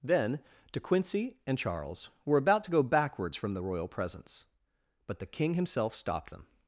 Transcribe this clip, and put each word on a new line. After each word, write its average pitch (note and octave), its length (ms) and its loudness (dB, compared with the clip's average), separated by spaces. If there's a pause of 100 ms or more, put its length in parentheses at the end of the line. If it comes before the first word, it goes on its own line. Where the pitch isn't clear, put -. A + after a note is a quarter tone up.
Then C#3 360 2 (320)
De - 80 -4
Quincey G3+ 640 0
and C3+ 120 0
Charles D#2+ 520 -6 (160)
were D3 120 4
about G3 280 4
to F#3 80 -12
go D#3+ 120 4
backwards C3 540 0
from G2+ 200 -4
the F2+ 80 -4
royal F2+ 260 -2
presence; - 560 -6 (640)
but - 140 -8
the G2 60 -6
King D#3+ 280 0
himself C3+ 400 0
stopped - 400 -6
them. - 160 -18 (200)